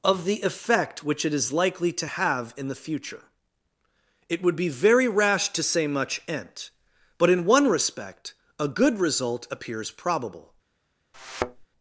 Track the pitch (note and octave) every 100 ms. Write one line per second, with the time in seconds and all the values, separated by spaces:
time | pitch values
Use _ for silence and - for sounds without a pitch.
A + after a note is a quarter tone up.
0 | F#3+ F#3+ F3 G#3 F#3+ - - A3+ D#3 -
1 | D3 D3 D#3+ D3 - D3 F#3 F#3 F3 -
2 | D#3 - F3+ C3 A2+ - C3+ C3+ - D3
3 | - - _ _ _ _ _ _ _ _
4 | _ _ _ E3+ F3+ D#3+ F3+ B2+ G3 A#3+
5 | B3+ G3+ G#3 G3 - - - E3+ D3+ C#3+
6 | C3 - - D3 F2+ - - _ _ _
7 | _ _ F3 F3+ E3+ C4 C#4+ D#3+ - -
8 | G2 - - _ _ - D3 B2 C#4 G#3+
9 | E3+ - B2 A#2+ - - - A2 G#2 -
10 | F3 E3 A#2 E2+ - _ _ _ _ _
11 | _ - - - - - - _